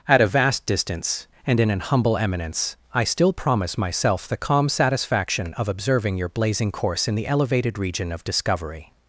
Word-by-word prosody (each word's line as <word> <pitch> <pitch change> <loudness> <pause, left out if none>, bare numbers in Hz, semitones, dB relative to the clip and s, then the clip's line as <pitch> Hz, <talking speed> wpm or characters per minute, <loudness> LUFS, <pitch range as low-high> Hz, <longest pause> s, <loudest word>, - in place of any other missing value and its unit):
"At 135 -3 +8
a 110 - +7
vast 135 +3 +2
distance, - - -2 0.2
and 120 -2 +3
in 110 -2 +4
an 100 -3 -1
humble 120 -4 +2
eminence, 90 -6 -2 0.2
I - - +2
still 175 +3 +3
promise 105 - -1
myself 90 -6 0
the - - -2
calm 145 0 +2
satisfaction 130 - 0
of 115 - -4
observing 105 0 0
your 90 -1 -3
blazing 110 +1 -1
course 90 -1 -1
in 110 - 0
the 110 +1 -3
elevated 130 -5 0
region 90 -2 -4
of 85 - -9
discovery. 80 -3 -3
110 Hz, 180 wpm, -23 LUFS, 90-130 Hz, 0.2 s, At